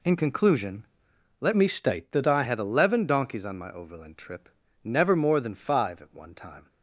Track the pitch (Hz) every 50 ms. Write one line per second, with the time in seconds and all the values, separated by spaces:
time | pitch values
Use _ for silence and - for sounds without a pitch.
0 | _ 175 180 175 156 147 127 - 208 208 160 117 101 98 95 104 - _ _ _
1 | _ _ _ _ _ _ _ _ - 175 220 208 196 190 - - - 131 92 82
2 | - _ - 147 131 151 143 143 139 123 120 107 104 98 113 139 170 196 233 240
3 | 208 143 143 139 135 - - 107 95 101 98 92 90 92 - 87 87 80 85 82
4 | 80 78 80 - - - 90 87 _ - _ _ _ _ _ _ _ 110 117 143
5 | 180 185 190 165 147 151 156 147 120 113 98 - - - 143 131 110 92 90 -
6 | 78 76 _ 76 78 85 85 - - 87 76 71 - _ _ _